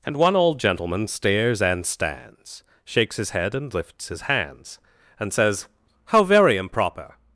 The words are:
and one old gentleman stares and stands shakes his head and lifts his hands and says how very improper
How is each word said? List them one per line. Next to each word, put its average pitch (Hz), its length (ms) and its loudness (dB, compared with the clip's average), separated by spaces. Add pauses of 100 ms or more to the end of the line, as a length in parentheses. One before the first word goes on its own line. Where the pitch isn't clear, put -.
and 147 120 -6
one 175 180 4
old 170 240 2
gentleman 90 480 0
stares 107 540 0
and 90 240 0
stands - 760 -8 (200)
shakes - 340 -2
his 107 140 -6
head 90 220 -2
and 139 200 -8
lifts - 340 -8
his 85 140 -10
hands 80 580 -6 (400)
and 104 120 -6
says 104 360 2 (380)
how 220 180 4
very 185 340 4
improper 92 580 -4 (200)